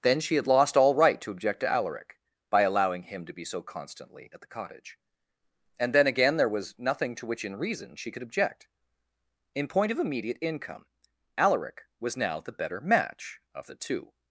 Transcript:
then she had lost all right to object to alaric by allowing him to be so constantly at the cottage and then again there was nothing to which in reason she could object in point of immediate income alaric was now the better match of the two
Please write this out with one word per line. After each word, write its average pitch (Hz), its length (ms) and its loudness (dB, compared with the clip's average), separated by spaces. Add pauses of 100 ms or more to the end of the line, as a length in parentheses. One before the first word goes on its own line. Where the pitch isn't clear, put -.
then 131 160 4
she 156 160 -2
had 135 120 0
lost 135 300 6
all 135 180 8
right 147 260 4
to 110 100 -8
object 101 280 -4
to - 100 -2
alaric 92 480 -4 (320)
by 104 120 6
allowing 95 420 2
him 90 220 -12
to 82 80 -14
be 82 120 -12
so 90 160 -8
constantly - 720 -14
at - 80 -20
the - 60 -20
cottage - 500 -14 (840)
and 123 160 -2
then 143 120 8
again 131 300 4
there 135 120 4
was 104 300 -4
nothing 123 340 -2
to 117 140 -10
which 113 180 -6
in 98 100 -6
reason 180 400 -8
she - 140 -10
could 120 140 -10
object - 440 -4 (840)
in 143 140 -4
point 208 240 0
of 226 80 -4
immediate 131 420 -4
income - 460 -8 (500)
alaric 135 460 0 (160)
was 117 180 -4
now 90 220 -2
the - 120 -12
better 87 300 -6
match 165 600 -2 (120)
of - 140 -12
the - 80 -16
two - 360 -6 (200)